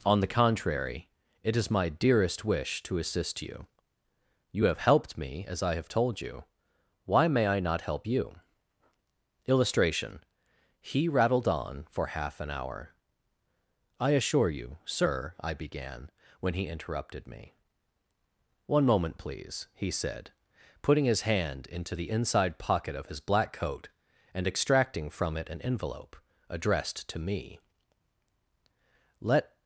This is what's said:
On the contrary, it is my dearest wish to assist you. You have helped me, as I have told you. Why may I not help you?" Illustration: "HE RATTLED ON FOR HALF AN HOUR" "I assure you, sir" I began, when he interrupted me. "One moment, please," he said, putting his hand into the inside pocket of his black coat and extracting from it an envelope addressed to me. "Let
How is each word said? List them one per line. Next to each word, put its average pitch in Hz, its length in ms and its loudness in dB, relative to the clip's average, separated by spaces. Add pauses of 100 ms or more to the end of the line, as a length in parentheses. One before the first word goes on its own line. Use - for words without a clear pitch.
On 104 160 6
the 95 80 4
contrary, 80 800 0 (340)
it 113 120 0
is 117 140 0
my 95 180 2
dearest 98 560 2
wish 87 400 -2
to 90 140 -4
assist - 460 -4
you. - 240 -10 (840)
You 107 140 2
have 90 140 4
helped 147 400 4
me, 76 280 -8
as 85 160 -6
I 87 140 0
have 80 140 -6
told 117 320 0
you. 62 220 -10 (600)
Why 123 240 4
may 123 180 4
I 98 140 4
not 85 220 0
help 76 260 -4
you?" 120 300 -2 (1120)
Illustration: 104 760 2 (580)
"HE 151 260 0
RATTLED 127 400 2
ON 69 420 -2
FOR 80 180 -2
HALF 73 340 -6
AN 73 100 -6
HOUR" 64 400 -8 (1080)
"I 131 120 2
assure 131 400 4
you, 65 340 -10
sir" 67 540 -2
I 82 160 -4
began, 69 560 -10 (300)
when 92 120 0
he 90 140 -2
interrupted 76 580 -8
me. - 300 -16 (1120)
"One 147 180 6
moment, 90 320 4
please," - 560 -10
he 98 160 -4
said, - 400 -6 (540)
putting 147 220 4
his 117 160 2
hand 80 440 0
into 87 300 -6
the 85 160 -4
inside 107 480 0
pocket 85 360 -2
of 69 120 -8
his 78 120 -10
black 101 320 0
coat - 380 -6 (420)
and 92 140 -4
extracting 92 640 0
from 80 260 -2
it 80 140 -6
an 80 140 -8
envelope 104 540 -6 (340)
addressed - 580 -2
to - 80 -10
me. 82 440 -6 (1600)
"Let - 360 0 (100)